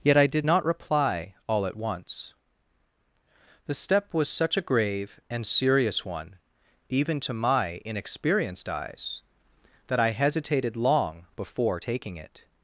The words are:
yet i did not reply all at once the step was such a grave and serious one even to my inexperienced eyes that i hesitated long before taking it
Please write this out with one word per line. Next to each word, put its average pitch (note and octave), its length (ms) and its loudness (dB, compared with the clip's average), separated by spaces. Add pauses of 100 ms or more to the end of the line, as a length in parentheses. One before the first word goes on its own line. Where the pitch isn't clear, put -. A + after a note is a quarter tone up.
yet C#3+ 160 6
i C#3+ 100 8
did D3 200 0
not E3 200 2
reply B2 680 -2 (140)
all G#2+ 180 2
at F#2 100 -4
once G#2 580 -6 (1300)
the D3 80 -2
step - 400 0
was D#3 140 2
such - 280 2
a F#3+ 60 0
grave G#2 680 0
and A#2 180 -4
serious C3 580 2
one E2+ 320 -8 (520)
even C#3+ 320 0
to B2 140 -6
my A2+ 500 0
inexperienced A2+ 840 -2
eyes - 540 -8 (680)
that B2 120 0
i A2+ 120 2
hesitated C3+ 640 0
long A2+ 580 0
before G2 460 -2
taking G#2+ 400 -6
it - 280 -16 (180)